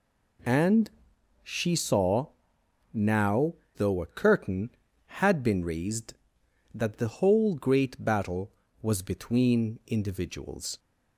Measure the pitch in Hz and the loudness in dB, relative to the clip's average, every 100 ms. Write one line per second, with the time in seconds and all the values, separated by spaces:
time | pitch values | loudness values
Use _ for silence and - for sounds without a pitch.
0 | _ _ _ _ 120 131 175 220 214 - | _ _ _ _ 0 2 4 4 2 -8
1 | _ _ _ _ - - 175 170 - 110 | _ _ _ _ -12 -4 -2 -2 2 2
2 | 92 107 151 _ _ _ _ _ _ 117 | 4 0 -2 _ _ _ _ _ _ -2
3 | 107 107 101 107 156 - _ - 101 92 | 2 2 2 2 0 -4 _ -4 -2 -2
4 | 82 - 208 202 - 92 113 _ _ _ | -6 0 2 2 0 -6 -6 _ _ _
5 | _ - 196 170 117 98 85 82 92 113 | _ -2 0 2 0 0 -2 -4 -4 -6
6 | - - _ _ _ _ _ 110 113 - | -10 -20 _ _ _ _ _ -6 -6 -4
7 | 113 - 190 214 214 156 131 135 131 - | -6 0 2 4 2 -2 0 2 0 -4
8 | 107 107 95 90 98 _ _ _ 107 101 | -2 0 -2 -6 -8 _ _ _ -2 -2
9 | 95 92 - 120 123 120 110 117 - 113 | -2 -8 -2 2 4 2 0 -6 -4 -4
10 | 101 92 87 - - - - - _ _ | -2 -4 -6 -8 -12 -10 -10 -12 _ _
11 | _ | _